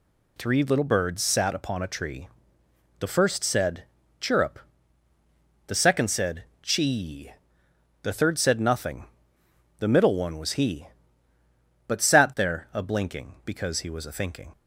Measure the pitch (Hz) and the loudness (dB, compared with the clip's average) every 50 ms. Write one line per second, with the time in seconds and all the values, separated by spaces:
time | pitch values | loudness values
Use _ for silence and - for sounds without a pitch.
0 | _ _ _ _ _ _ _ - - 117 123 139 147 135 135 139 147 135 113 98 | _ _ _ _ _ _ _ -6 -2 0 2 2 2 2 2 0 2 2 2 2
1 | 90 90 87 98 - - - - 92 95 - 95 - - 98 90 92 95 - - | 2 0 -2 -4 -2 -2 0 0 0 0 -2 -4 -8 -6 -4 -4 -4 -6 -6 -8
2 | - 76 65 65 90 - - _ _ _ _ _ _ _ _ _ _ _ _ _ | -8 -8 -8 -12 -14 -18 -20 _ _ _ _ _ _ _ _ _ _ _ _ _
3 | - 98 - 175 190 190 - - - - - 107 95 87 82 - - _ _ _ | -8 -2 2 2 2 2 0 -4 -4 0 0 2 2 0 -2 -6 -16 _ _ _
4 | _ _ _ _ - - 254 170 90 69 - - - _ _ _ _ _ _ _ | _ _ _ _ -4 0 2 2 2 0 -4 -16 -20 _ _ _ _ _ _ _
5 | _ _ _ _ _ _ _ _ _ _ _ _ _ - 101 - - 175 175 - | _ _ _ _ _ _ _ _ _ _ _ _ _ -4 -2 4 4 4 4 4
6 | 123 104 - - 98 87 82 85 - _ _ _ - - - - 156 139 127 110 | 0 0 0 -2 -2 -2 -2 -6 -12 _ _ _ -4 -2 0 0 0 0 0 -4
7 | 92 78 73 71 71 - - _ _ _ _ _ _ _ _ _ _ _ _ _ | -6 -8 -10 -14 -16 -18 -20 _ _ _ _ _ _ _ _ _ _ _ _ _
8 | - 104 98 - 151 160 165 - - 131 120 113 110 117 123 - - 80 69 62 | -6 -6 0 2 2 2 2 2 2 2 2 4 2 0 0 0 -2 -8 -8 -8
9 | - - _ _ _ _ _ _ _ _ _ _ _ _ _ _ 107 107 120 170 | -16 -18 _ _ _ _ _ _ _ _ _ _ _ _ _ _ 0 4 6 6
10 | 220 180 101 90 90 85 80 78 80 - - - 143 117 82 73 82 - _ _ | 6 4 2 2 -2 -4 -4 -6 -8 -6 -2 0 -2 -2 -2 -6 -12 -20 _ _
11 | _ _ _ _ _ _ _ _ _ _ _ _ _ _ _ _ _ - 117 107 | _ _ _ _ _ _ _ _ _ _ _ _ _ _ _ _ _ -6 -2 0
12 | - - - 151 139 127 - - 101 87 85 82 - _ - 107 92 92 107 104 | 2 6 8 8 8 6 2 0 0 0 0 -4 -8 _ -6 -6 -4 -2 -2 0
13 | 98 87 - 76 60 65 - - _ 113 101 - 101 87 80 - - 85 80 80 | 0 -2 -4 -10 -12 -12 -20 -12 _ -10 -6 -4 -6 -4 -4 -4 -6 -6 -8 -8
14 | 78 73 76 - 101 90 85 - - 87 - _ _ | -10 -12 -6 -6 -6 -6 -6 -10 -16 -18 -20 _ _